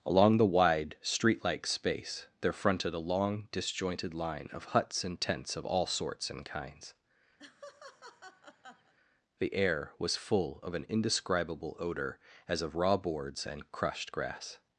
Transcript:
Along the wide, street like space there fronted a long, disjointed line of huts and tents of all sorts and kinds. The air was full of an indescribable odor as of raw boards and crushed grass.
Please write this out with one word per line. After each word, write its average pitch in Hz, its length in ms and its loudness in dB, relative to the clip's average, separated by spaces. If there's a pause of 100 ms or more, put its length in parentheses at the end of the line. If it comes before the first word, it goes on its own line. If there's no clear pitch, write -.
Along 101 340 8
the 113 100 8
wide, 82 540 6
street - 420 2
like 82 240 -2
space - 580 -4 (160)
there 87 120 2
fronted 87 420 0
a 82 140 -4
long, 101 420 0
disjointed 90 640 -4
line 80 360 -4
of - 220 -12
huts - 300 4
and 90 180 -4
tents - 340 -2
of 78 80 -6
all 90 220 2
sorts - 460 -4
and 67 120 -10
kinds. - 520 -10 (2500)
The - 160 -2
air 85 420 0
was - 200 -2
full 78 480 0
of 85 100 -6
an 78 140 -4
indescribable 87 920 -2
odor 71 400 -6 (300)
as 85 140 -2
of 76 120 -6
raw 92 220 4
boards 73 500 -6
and 73 260 -10
crushed - 400 -4
grass. - 500 -8 (180)